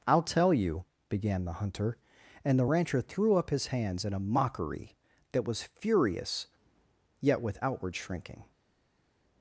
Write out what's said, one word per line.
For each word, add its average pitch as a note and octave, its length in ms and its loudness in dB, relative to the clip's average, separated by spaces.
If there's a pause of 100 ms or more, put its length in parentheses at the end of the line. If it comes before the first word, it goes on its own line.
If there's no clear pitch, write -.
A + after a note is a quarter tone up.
"I'll D#3+ 160 6
tell E3+ 280 4
you..." F2+ 340 2 (240)
began G2 360 -2
the F2 160 -6
hunter. G#2 380 -2 (440)
And C3+ 140 4
the B2+ 80 4
rancher D3 380 2
threw G#3 340 0
up E3+ 140 0
his C#3+ 180 -2
hands G2+ 380 -2
in G2+ 80 -2
a F#2+ 60 -2
mockery G2 760 -2 (380)
that B2+ 100 2
was A2+ 200 -4
furious, D3+ 840 0 (720)
yet C3+ 220 2
with A2+ 200 -6
outward G2 360 -4
shrinking. - 480 -10 (960)